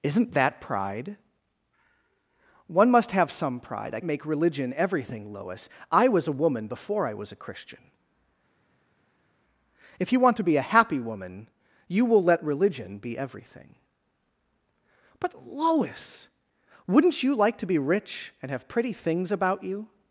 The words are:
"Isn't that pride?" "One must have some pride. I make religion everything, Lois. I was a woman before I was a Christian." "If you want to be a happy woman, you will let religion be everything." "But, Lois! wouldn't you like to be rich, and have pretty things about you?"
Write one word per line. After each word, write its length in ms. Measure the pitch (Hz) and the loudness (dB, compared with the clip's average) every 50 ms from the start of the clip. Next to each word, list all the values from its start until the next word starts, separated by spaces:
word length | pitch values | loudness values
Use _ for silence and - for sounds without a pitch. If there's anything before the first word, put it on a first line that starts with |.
| - | -2
"Isn't 300 | 147 147 220 247 - - | 0 2 2 0 2 2
that 280 | 143 131 143 - - | 2 2 2 0 -4
pride?" 560 | - - 123 98 98 98 98 110 135 196 208 _ _ _ _ _ _ _ _ _ _ _ _ _ _ _ _ _ _ _ _ _ _ _ _ _ _ _ _ _ _ | -10 -6 -4 -4 -4 -4 -6 -8 -10 -12 -16 _ _ _ _ _ _ _ _ _ _ _ _ _ _ _ _ _ _ _ _ _ _ _ _ _ _ _ _ _ _
"One 240 | - 160 175 214 247 | 0 4 6 6 8
must 220 | 247 240 - - | 8 6 4 4
have 200 | 185 190 170 143 | 2 2 2 2
some 280 | - - 165 139 123 123 | 0 -4 -4 -4 -4 -6
pride. 340 | - - 120 104 107 - 110 | -10 -10 -10 -8 -8 -8 -8
I 60 | 110 - | -6 -4
make 220 | 165 147 143 - | -4 -4 -4 -4
religion 460 | 151 156 147 165 175 147 139 135 123 131 | -4 0 2 2 2 2 0 -4 -4 -2
everything, 580 | 147 175 190 190 151 117 - 127 107 104 104 | -2 -2 0 0 -4 -4 -6 -10 -10 -10 -12
Lois. 360 | 101 98 92 90 92 - - - - - - _ | -14 -12 -10 -10 -12 -12 -14 -20 -20 -20 -8 _
I 160 | 160 180 233 | 2 4 4
was 220 | 262 220 175 - 165 | 4 4 2 0 0
a 100 | 143 131 | -2 0
woman 300 | 156 165 135 113 110 104 | 0 0 0 -2 -4 -8
before 380 | 123 - - - 208 214 165 | -10 -12 -6 -4 -2 -2 -2
I 80 | 120 107 | -2 -4
was 180 | 104 104 - | -8 -10 -12
a 100 | - _ | -14 _
Christian." 480 | - - - - - - - - _ _ _ _ _ _ _ _ _ _ _ _ _ _ _ _ _ _ _ _ _ _ _ _ _ _ _ _ _ _ _ _ _ _ _ _ _ _ _ _ - - - _ | -14 -14 -14 -14 -16 -18 -20 -20 _ _ _ _ _ _ _ _ _ _ _ _ _ _ _ _ _ _ _ _ _ _ _ _ _ _ _ _ _ _ _ _ _ _ _ _ _ _ _ _ -20 -20 -8 _
"If 140 | 180 - 247 | -2 0 2
you 60 | 254 | 4
want 180 | 254 254 233 | 4 4 4
to 60 | - 190 | 4 2
be 140 | 175 156 | 2 2
a 180 | 139 123 - - | 2 2 4 4
happy 240 | 226 220 - 160 135 | 4 4 4 -2 -4
woman, 500 | 117 113 110 98 95 90 92 98 113 _ _ _ _ _ _ _ _ | -4 -6 -8 -8 -10 -12 -12 -14 -18 _ _ _ _ _ _ _ _
you 180 | _ 170 202 254 | _ 0 2 4
will 180 | 233 226 208 175 | 6 6 6 6
let 200 | 175 170 165 - | 6 4 4 2
religion 560 | 151 143 143 190 202 147 127 101 92 101 101 | -4 0 2 0 0 0 -2 -10 -12 -12 -10
be 180 | 107 120 117 | -8 -8 -6
everything." 580 | 123 135 - - 104 - _ - - 67 - _ _ _ _ _ _ _ _ _ _ _ _ _ _ _ _ _ _ _ _ _ _ _ _ _ _ _ _ _ _ | -6 -8 -8 -10 -18 -20 _ -20 -20 -20 -20 _ _ _ _ _ _ _ _ _ _ _ _ _ _ _ _ _ _ _ _ _ _ _ _ _ _ _ _ _ _
"But, 280 | - 349 - - - | -6 -6 -6 -10 -18
Lois! 800 | - - 277 311 330 330 302 202 127 107 - - - - - - _ _ _ _ _ _ _ _ _ _ _ _ | -14 -6 -2 0 2 2 2 0 -2 -6 -14 -16 -16 -16 -18 -20 _ _ _ _ _ _ _ _ _ _ _ _
wouldn't 380 | - 180 277 311 359 - - - | 4 4 6 6 4 2 2 -2
you 100 | 262 285 | 0 2
like 240 | 220 202 226 233 | 2 2 2 2
to 100 | - 220 | -2 -2
be 120 | 175 185 151 | 0 0 0
rich, 560 | 135 139 175 208 - - - - - - _ _ - | 2 2 0 0 -2 -8 -14 -14 -14 -16 _ _ -10
and 80 | 131 | -8
have 180 | 135 123 - _ | -8 -8 -10 _
pretty 240 | - 240 240 254 190 | -4 -2 -2 -2 -6
things 380 | - - 170 160 175 185 165 | -4 -2 -2 -2 -2 -2 -2
about 320 | 208 175 196 185 196 196 - | -2 0 0 0 0 -2 -4
you?" 260 | 185 190 208 220 - _ _ _ _ | -8 -8 -8 -10 -14 _ _ _ _